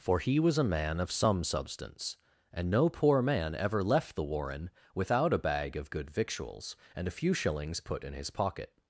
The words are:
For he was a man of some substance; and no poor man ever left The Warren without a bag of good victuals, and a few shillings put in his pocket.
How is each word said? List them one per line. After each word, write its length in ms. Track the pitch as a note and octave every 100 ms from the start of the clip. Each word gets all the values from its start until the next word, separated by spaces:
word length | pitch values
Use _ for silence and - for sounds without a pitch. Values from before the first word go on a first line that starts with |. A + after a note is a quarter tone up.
For 160 | - F2+
he 220 | - C#3+
was 180 | E3 D3+
a 60 |
man 360 | B2 D#2+ D2+ E2
of 120 | F2+
some 320 | - A2+ F#2+
substance; 720 | D#2 - C#2 - A1+ - - - _ _ _
and 200 | - F2
no 180 | G#2 E3
poor 320 | - D3 C#3
man 320 | B2 B2+ D#2
ever 300 | D#2+ G2 G#2
left 320 | F#2+ D3 -
The 80 | -
Warren 480 | D2 D2+ C#2 C#2+ E2+ _ -
without 360 | - F#2 B2 E3
a 60 | G2+
bag 400 | - D2+ C#2+ D2+
of 160 | C#2
good 180 | D#2 C#2+
victuals, 680 | - - - A#1+ G1+ - - -
and 140 | - F2+
a 20 |
few 220 | - E3+
shillings 500 | F#3+ G2 D2+ D2 D#2+
put 240 | - D#2
in 80 | C#2
his 180 | C#2 C#2
pocket. 460 | - G2 - - _